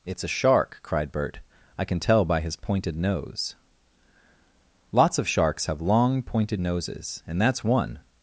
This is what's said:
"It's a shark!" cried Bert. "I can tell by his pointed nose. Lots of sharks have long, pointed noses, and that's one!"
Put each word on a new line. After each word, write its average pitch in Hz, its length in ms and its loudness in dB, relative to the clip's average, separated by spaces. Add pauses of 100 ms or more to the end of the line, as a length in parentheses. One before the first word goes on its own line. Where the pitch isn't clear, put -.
"It's 90 200 -8
a - 80 -6
shark!" - 500 2
cried 76 300 -2
Bert. 71 300 -6 (360)
"I 98 80 -2
can 90 140 -2
tell 110 260 4
by 80 160 0
his 80 140 -6
pointed 92 420 -4
nose. 85 580 -4 (1400)
Lots 147 280 4
of 110 80 -2
sharks 80 400 0
have 76 120 -2
long, 120 440 2
pointed 107 360 -2
noses, 87 680 -4
and 85 140 -2
that's 123 240 0
one!" 90 340 0 (240)